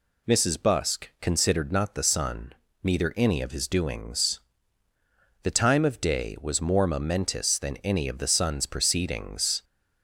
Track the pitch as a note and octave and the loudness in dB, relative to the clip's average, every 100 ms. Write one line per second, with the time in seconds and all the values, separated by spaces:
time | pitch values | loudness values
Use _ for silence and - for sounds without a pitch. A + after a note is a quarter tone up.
0 | _ _ - A#2 F2+ D#2 A2 F2 - - | _ _ 2 2 2 2 2 2 0 -6
1 | - _ - E2+ - E2 C#2+ F#2+ G#2 - | -10 _ 0 2 2 2 2 0 -2 -2
2 | - - C#2 A#1 A1 - _ _ F#2 F2+ | 0 0 -2 -6 -12 -18 _ _ 0 2
3 | E2+ - A#2 D#2 B1+ D2+ - F#2 D#2 A1+ | 0 2 2 2 -2 -6 -2 0 0 -6
4 | A1 A#1 - - _ _ _ _ _ _ | -8 -2 -2 -2 _ _ _ _ _ _
5 | _ _ _ _ F#2+ - A#2 C#3+ D#3 A#2+ | _ _ _ _ -2 2 4 4 2 0
6 | E2+ C2+ A#1 G1+ D2+ C#2+ E2 F#2+ F#2 C#2 | 0 0 -4 -6 -4 -2 2 4 2 0
7 | D2+ F#2 F#2 - - - C#2 C2+ G2 F#2+ | 0 0 -2 -2 -2 -2 -4 -4 -2 0
8 | C2+ C2 - - E2+ C#2+ - - - F2 | 0 -4 0 0 0 -2 -6 -2 0 0
9 | F2+ A1+ G1+ G1+ - - _ _ _ _ | -2 -4 -8 -4 -4 -4 _ _ _ _